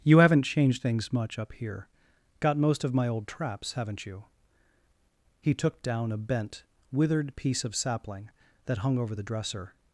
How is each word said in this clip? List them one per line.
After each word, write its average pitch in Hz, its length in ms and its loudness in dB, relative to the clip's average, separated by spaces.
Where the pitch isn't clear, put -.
"You 151 140 8
haven't 165 260 8
changed 131 380 2
things 113 320 -2
much 117 240 -4
up 107 160 -10
here. 101 340 -10
Got 147 180 2
most 147 260 2
of 127 120 -2
my 127 120 2
old 113 200 -4
traps, - 460 -10
haven't 107 300 -8
you?" 98 220 -14
He 151 140 2
took - 300 -2
down 117 280 -4
a 107 60 -4
bent, 107 460 -6
withered 151 440 0
piece - 280 -2
of 117 120 -8
sapling 107 560 -6
that 120 140 -2
hung 127 180 0
over 117 160 -4
the 104 120 -8
dresser. 107 500 -8